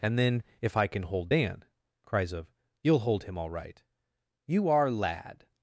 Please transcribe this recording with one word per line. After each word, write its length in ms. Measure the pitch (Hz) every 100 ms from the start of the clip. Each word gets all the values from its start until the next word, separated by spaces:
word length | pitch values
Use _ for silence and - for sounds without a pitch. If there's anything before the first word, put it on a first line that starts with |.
And 160 | 110 120
then, 260 | 123 120 - _
if 160 | 113 110
I 100 | 101
can 160 | 101
hold 280 | 87 95 87
Dan" 360 | 156 107 - - _ _ _
Cries 300 | - 104 87
of 200 | 85 80 _ _ _
"You'll 180 | 151 151
hold 240 | 117 104
him 140 | - 90
all 120 | 82
right!" 320 | 82 82 - _ _ _ _ _ _ -
"You 220 | 190 185
are 220 | 147 143
lad!" 560 | 113 92 85 - - _ _